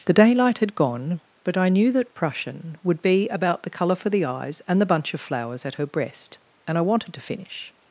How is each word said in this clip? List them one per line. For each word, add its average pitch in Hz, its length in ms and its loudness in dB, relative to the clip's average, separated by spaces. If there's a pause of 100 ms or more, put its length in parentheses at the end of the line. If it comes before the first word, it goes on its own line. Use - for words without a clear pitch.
The 180 80 2
daylight 240 460 6
had 208 160 0
gone, 135 460 -2 (220)
but 180 140 -2
I 185 120 4
knew 202 220 4
that 247 220 -2
"Prussian" 165 720 -6
would 170 180 0
be 190 280 2
about 175 340 0
the - 60 -8
colour 180 260 0
for 202 140 -4
the 196 160 2
eyes 131 420 -8
and 185 140 4
the 202 40 4
bunch 165 280 0
of - 80 -10
flowers 120 440 -6
at 135 100 -8
her 147 100 -2
breast, - 540 -8 (280)
and 160 100 -2
I 170 40 2
wanted 196 320 0
to 135 80 -14
finish. - 520 -12 (160)